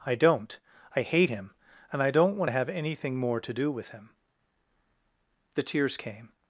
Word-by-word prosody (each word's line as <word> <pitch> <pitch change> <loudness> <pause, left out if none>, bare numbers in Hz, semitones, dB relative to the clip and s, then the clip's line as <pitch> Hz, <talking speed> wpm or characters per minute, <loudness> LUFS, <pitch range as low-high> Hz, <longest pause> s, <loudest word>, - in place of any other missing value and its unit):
"I 125 -3 0
don't. 145 -5 +3 0.4
I - - +3
hate 175 +2 +4
him. 100 - -8 0.4
And 145 - -1
I 135 - +4
don't 170 +7 +5
want 180 -6 0
to - - +1
have 130 0 0
anything 155 -5 -4
more 120 -2 -1
to 120 - -7
do 140 +5 -1
with 115 -5 -9
him." 110 -1 -18 1.5
The - - 0
tears 140 -3 +1
came. 110 0 -11
130 Hz, 185 wpm, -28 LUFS, 115-155 Hz, 1.5 s, don't